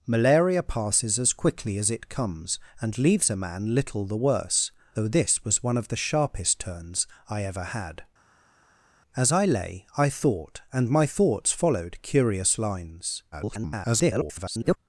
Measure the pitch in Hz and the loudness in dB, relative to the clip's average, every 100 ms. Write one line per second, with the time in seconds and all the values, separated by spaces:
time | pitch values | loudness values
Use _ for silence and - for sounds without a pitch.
0 | - 117 120 156 180 180 - 117 107 107 | 0 4 6 6 6 0 -2 -4 0 0
1 | 113 104 123 - 170 - 113 101 104 117 | 2 0 0 2 0 0 -6 -2 -2 -2
2 | - - 113 80 90 - - - 113 117 | -6 -4 -4 -4 -6 -8 -8 -6 -6 2
3 | 143 208 - 98 92 90 107 123 131 104 | 2 4 2 0 -4 -4 0 0 0 -4
4 | 98 107 135 110 - - - - _ - | -4 0 2 0 0 -2 -2 -6 _ -4
5 | 107 123 113 - 113 - 123 120 - - | 0 2 2 0 0 0 0 -2 -2 -6
6 | - 151 147 - 87 - - 87 82 87 | 0 0 0 -2 -2 -2 -4 -10 -6 -4
7 | - - - 104 98 92 87 117 87 78 | -4 -6 -8 -6 -4 -6 -6 -8 -8 -12
8 | - _ _ _ _ _ _ _ _ _ | -20 _ _ _ _ _ _ _ _ _
9 | _ - 127 170 202 110 87 90 _ - | _ 0 2 4 2 0 -2 -10 _ 0
10 | 143 - 151 92 73 - - 131 120 151 | 0 2 0 0 -6 -18 -6 -2 2 4
11 | 151 - 196 101 - - 170 104 85 - | 2 4 2 2 -2 0 2 2 -4 -12
12 | - 143 120 95 92 - 107 92 85 82 | 0 2 4 2 0 0 -2 -4 -8 -10
13 | - - _ 82 110 - 151 113 95 113 | -10 -10 _ -8 -8 -6 -6 -4 0 2
14 | 165 - 73 - 92 110 120 185 | 2 2 -4 -6 -6 -2 0 0